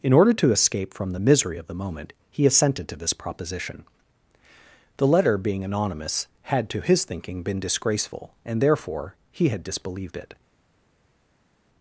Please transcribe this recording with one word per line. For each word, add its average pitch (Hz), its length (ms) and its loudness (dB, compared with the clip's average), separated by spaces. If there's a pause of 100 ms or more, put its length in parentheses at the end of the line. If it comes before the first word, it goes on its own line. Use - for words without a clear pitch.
In 131 100 4
order 196 200 8
to 156 180 4
escape 98 440 0
from 92 180 -4
the 90 60 -4
misery 110 400 4
of - 100 -14
the 90 60 -10
moment 87 400 -8 (180)
he 143 140 0
assented 135 420 2
to - 80 -10
this 78 160 -6
proposition. - 720 -8 (1120)
The 139 120 2
letter 151 280 4
being 98 280 -2
anonymous 95 640 -4 (160)
had 120 260 -2
to 104 120 -6
his 175 220 2
thinking 90 400 -8
been 95 160 -2
disgraceful - 720 -4 (140)
and 113 160 -2
therefore 87 540 0 (140)
he 165 200 0
had 90 120 -4
disbelieved 92 540 -8
it. - 200 -12 (1500)